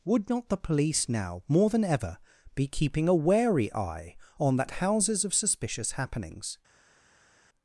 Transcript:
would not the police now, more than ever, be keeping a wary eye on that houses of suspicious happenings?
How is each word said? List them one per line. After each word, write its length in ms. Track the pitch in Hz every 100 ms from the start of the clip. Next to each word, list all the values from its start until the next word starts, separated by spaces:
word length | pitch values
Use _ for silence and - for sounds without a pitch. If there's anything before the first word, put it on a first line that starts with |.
would 260 | 165 226 196
not 200 | 240 -
the 80 | 190
police 500 | - 147 156 143 -
now, 360 | 113 90 90 -
more 220 | 151 208
than 160 | 233
ever, 340 | 196 139 87 82 - _ -
be 120 | - 139
keeping 420 | - 147 160 165
a 60 |
wary 580 | 180 151 214 240 165 104
eye 440 | 107 92 80 82 - - -
on 180 | 143 131
that 160 | 131
houses 520 | - 185 220 214 214
of 100 | 196
suspicious 580 | - 202 - 123 - 110
happenings? 680 | - 131 123 - 87 - - _ _ _ _ _ _ _ _ _ _